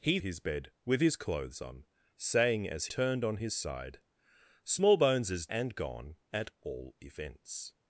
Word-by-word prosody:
He 160 +5 +4
his 90 - -4
bed 70 -3 -5
with 130 +4 +2
his 165 -2 +6
clothes 65 -1 -5
on, 65 +1 -12 0.3
saying, 115 -5 +3
as 80 - -3
turned 130 -1 0
on 110 -2 -1
his 110 0 -3
side, 65 - -6 0.6
"Smallbones 135 - +6
is 85 -4 -3
and 115 0 -2
gone, 75 +5 -7 0.2
at - - -3
all 65 +1 -10
events." 70 0 -10
110 Hz, 150 wpm, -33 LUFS, -, 0.6 s, his